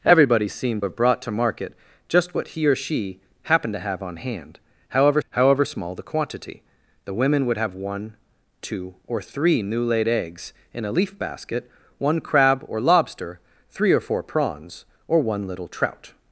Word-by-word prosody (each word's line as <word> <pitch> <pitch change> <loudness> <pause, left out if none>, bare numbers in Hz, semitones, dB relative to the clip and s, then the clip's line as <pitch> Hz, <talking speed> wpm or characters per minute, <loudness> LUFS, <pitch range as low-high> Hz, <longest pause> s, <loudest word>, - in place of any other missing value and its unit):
Everybody 130 -11 +7
seemed 110 -1 -3
have 100 -3 -3
brought 125 +1 +3
to 115 - -5
market 115 +1 -2 0.3
just 180 +1 +3
what - - -3
he 160 -1 -4
or 145 -2 +6
she 105 - -4 0.2
happened 160 -10 +2
to - - -3
have 95 0 -4
on 90 -3 -8
hand, 115 - -8 0.3
however 145 +3 +4
however 135 +3 +5
small 90 -8 -7
the - - -9
quantity. - - -5 0.4
The 95 - -6
women 135 +4 +2
would 120 -1 +1
have 105 -4 -2
one, 100 +3 -7 0.5
two, 90 0 -7
or 120 - -3
three 155 -3 +1
new 115 +4 -2
laid 115 -2 +1
eggs 85 -8 -2 0.2
in 115 - -6
a 105 - -3
leaf 195 +2 0
basket, - - -6 0.3
one 150 +4 +1
crab 135 -3 +4
or 110 - -4
lobster, 150 - +2 0.3
three - - +3
or - - +4
four - - -2
prawns, 80 +4 -4 0.2
or 165 0 +4
one 105 -7 -2
little 90 -1 -8
trout. - - -4
115 Hz, 175 wpm, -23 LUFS, 100-140 Hz, 0.5 s, Everybody